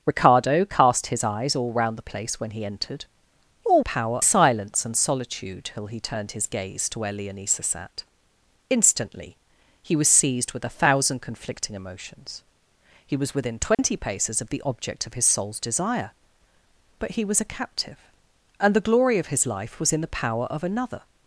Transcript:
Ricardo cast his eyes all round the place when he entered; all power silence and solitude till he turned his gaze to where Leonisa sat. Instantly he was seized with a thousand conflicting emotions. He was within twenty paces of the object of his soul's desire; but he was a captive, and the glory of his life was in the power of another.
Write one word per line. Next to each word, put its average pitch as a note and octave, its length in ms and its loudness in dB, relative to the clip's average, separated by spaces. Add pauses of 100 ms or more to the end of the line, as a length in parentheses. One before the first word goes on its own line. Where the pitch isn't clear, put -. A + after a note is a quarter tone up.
Ricardo D3 600 6
cast - 420 4
his - 160 -4
eyes A2+ 320 -2
all A#2+ 180 -2
round A2+ 240 0
the A2+ 60 -16
place - 360 -8
when A2 120 -6
he G#2 140 -6
entered; G#2 400 -8 (580)
all F4 200 6
power A#2+ 440 -2
silence A#2+ 600 4
and A#2 100 -6
solitude B2+ 720 -4
till G#2 220 -10
he G#2+ 160 -10
turned G#2 300 -6
his G#2+ 140 -4
gaze - 440 -6
to A#2 100 -8
where G2+ 140 -4
Leonisa G2 500 -6
sat. - 400 -8 (680)
Instantly - 680 0 (420)
he - 160 0
was D3+ 140 4
seized B2+ 420 4
with B2 140 -8
a - 100 -8
thousand C#3 460 4
conflicting - 540 -8
emotions. - 680 -14 (640)
He D3 100 -2
was C3+ 180 -2
within A#2+ 240 -4
twenty A#3 380 2
paces G#2+ 460 -4
of A2+ 80 -10
the C#3 160 -4
object - 400 -4
of A2+ 80 -14
his B2 120 0
soul's G#2+ 360 0
desire; E3+ 500 -2 (880)
but A3 120 -6
he A3 120 -4
was G3+ 160 0
a G#3+ 60 -4
captive, - 640 -10 (500)
and G3+ 140 6
the G#3+ 80 4
glory A#3+ 360 4
of E3 100 -2
his - 180 0
life G#2+ 340 -6
was D#3 140 2
in D#3 80 0
the D#3+ 60 -6
power A#2+ 400 -2
of D3+ 140 -4
another. G#3+ 420 -4 (220)